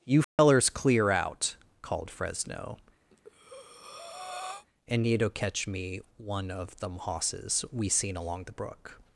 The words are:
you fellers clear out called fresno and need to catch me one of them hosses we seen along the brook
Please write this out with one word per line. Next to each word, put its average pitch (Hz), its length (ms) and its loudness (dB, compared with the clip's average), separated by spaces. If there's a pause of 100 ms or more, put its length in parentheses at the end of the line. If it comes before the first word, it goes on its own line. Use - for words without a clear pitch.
you 139 160 6
fellers 143 480 8
clear 113 400 4
out 82 460 0 (260)
called 82 280 -6
fresno - 680 -8 (2000)
and 117 140 0
need 117 180 2
to 107 100 2
catch - 360 -4
me 92 340 -6 (180)
one 98 320 -4
of 92 280 -8
them 92 200 -8
hosses - 760 -4
we 110 160 -2
seen 98 280 0
along 85 280 -6
the 98 80 -12
brook - 500 -12 (140)